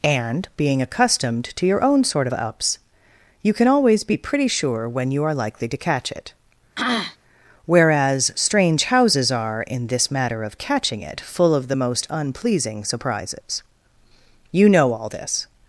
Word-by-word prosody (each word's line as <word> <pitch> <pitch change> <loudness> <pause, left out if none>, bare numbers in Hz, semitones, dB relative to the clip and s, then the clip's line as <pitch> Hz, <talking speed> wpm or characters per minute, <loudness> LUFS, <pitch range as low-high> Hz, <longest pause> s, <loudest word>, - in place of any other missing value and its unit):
And, 140 +3 0
being 140 -3 +1
accustomed 130 - +1
to - - -2
your 195 +5 +2
own 270 +1 +5
sort 255 - 0
of - - -4
ups, - - -2 0.6
you 215 +1 +2
can 235 +4 +3
always 245 -6 +4
be 215 - 0
pretty 285 -3 -1
sure 120 - -2
when 130 +1 -3
you 145 +2 -1
are 155 0 -1
likely 115 -2 -5
to - - -6
catch - - -3
it. - - -14 1.3
Whereas 145 -6 +4
strange 170 -8 +3
houses 225 - +4
are, 110 -2 -3
in 125 -1 -7
this 125 +1 +1
matter 120 -5 -3
of 105 -1 -10
catching 255 - -2
it, - - -11
full 175 -3 +1
of 135 -4 -1
the 135 - -2
most 125 -3 -2
unpleasing 145 - -3
surprises. - - -5 0.9
You 200 +5 +6
know 150 -11 +5
all 110 -1 -8
this. - - -4
140 Hz, 160 wpm, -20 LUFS, 120-200 Hz, 1.3 s, You